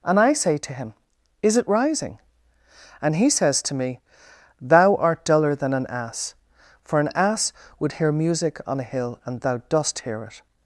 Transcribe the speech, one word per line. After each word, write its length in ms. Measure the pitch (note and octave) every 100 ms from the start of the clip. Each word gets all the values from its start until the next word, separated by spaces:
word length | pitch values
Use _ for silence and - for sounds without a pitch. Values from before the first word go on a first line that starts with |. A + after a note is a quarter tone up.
And 160 | F3 F#3+
I 140 | A#3
say 240 | D4+ F3+ D3
to 160 | -
him, 200 | C3 A#2 - _ _ _ _
'Is 160 | G#3+ A3+
it 100 | -
rising?' 520 | G#3 C#4+ D4+ - G#2+ _ _ _ _ _ - - -
And 140 | D3+
he 140 | D#3 C4+
says 320 | - D#3+ C3+
to 100 | -
me, 260 | C#3 B2+ B2+ _ _ - - _ _
'Thou 360 | B2+ E3 G3
art 300 | G3+ E3 D#3+
duller 300 | - D#3 D3+
than 180 | C#3+ C3+
an 140 | C3 B2+
ass, 480 | B2 A#2 - - _ _ _ _ _
for 160 | - D3+
an 100 | D3
ass 380 | - G3 - - _ - _
would 140 | D3+
hear 180 | - D#3+
music 480 | D3+ E3 E3 E3+ - -
on 120 | C3+
a 40 |
hill, 360 | A#2+ C3 A#2+ A#2+
and 160 | - B2
thou 200 | C3+ B2 _
dost 300 | D#3 D3 -
hear 240 | B2+ A2
it.' 180 | G#2+ - _ _